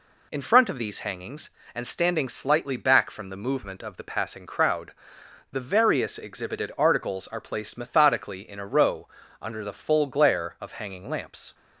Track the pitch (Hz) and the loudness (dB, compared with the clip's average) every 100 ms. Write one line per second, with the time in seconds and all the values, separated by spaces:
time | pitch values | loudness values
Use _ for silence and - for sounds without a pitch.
0 | _ _ _ 143 131 240 240 131 110 - | _ _ _ -8 4 4 4 -2 -4 -4
1 | 107 90 92 147 - _ - - 120 - | -6 -6 -8 -10 -12 _ -10 -8 -6 0
2 | 175 170 131 - 135 151 139 123 131 131 | 2 2 -2 -4 2 2 2 -2 6 6
3 | - - 95 95 117 135 98 95 110 92 | 4 -10 -10 -6 -2 -4 -6 -10 -10 -10
4 | - 110 95 98 90 - 156 87 85 _ | -6 -4 -4 -6 -10 0 0 0 -6 _
5 | - - - - _ 135 127 202 226 147 | -20 -20 -20 -20 _ -8 0 2 4 2
6 | 110 - 104 - 113 104 104 - 156 147 | 0 -4 -10 -8 -6 -4 -4 2 4 4
7 | 104 95 - 113 - 113 107 - 123 160 | 0 -4 -6 -10 -6 -6 -6 -8 0 6
8 | 151 117 - 95 - 101 101 139 123 82 | 6 4 -4 -10 -10 -10 -2 4 4 2
9 | 85 - - - 110 110 104 - - 156 | -10 -20 -20 -10 -8 -6 -6 -8 0 2
10 | 143 139 147 90 85 - 101 - 104 92 | 2 4 4 4 -2 -8 -12 -8 -10 -8
11 | 98 143 80 - - _ _ _ | -8 -8 -8 -12 -14 _ _ _